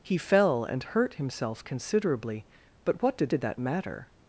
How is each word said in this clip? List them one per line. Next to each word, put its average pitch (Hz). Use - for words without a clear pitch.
He 185
fell 165
and 127
hurt -
himself 123
considerably, 123
but -
what 262
did 143
did 143
that 120
matter? 127